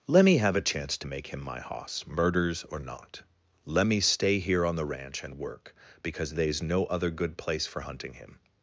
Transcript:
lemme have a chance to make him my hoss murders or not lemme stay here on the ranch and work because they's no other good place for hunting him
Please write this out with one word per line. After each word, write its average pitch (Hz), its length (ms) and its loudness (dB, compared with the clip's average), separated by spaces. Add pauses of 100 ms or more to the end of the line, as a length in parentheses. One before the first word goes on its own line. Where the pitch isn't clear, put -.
lemme 185 300 8
have 104 180 4
a - 60 2
chance - 360 -4
to - 100 -10
make 69 220 -8
him 69 140 -10
my 64 180 -8
hoss - 480 -10
murders 85 580 2
or 78 140 -8
not - 440 -14 (420)
lemme 98 360 4
stay 101 380 2
here 87 260 2
on 85 100 0
the 80 100 -2
ranch 67 380 -8
and 69 140 -12
work 62 380 -10 (260)
because 78 340 -6
they's 78 280 0
no 87 240 2
other 87 240 0
good 82 260 -4
place 80 300 -4
for - 140 -8
hunting 67 340 -12
him - 240 -20 (240)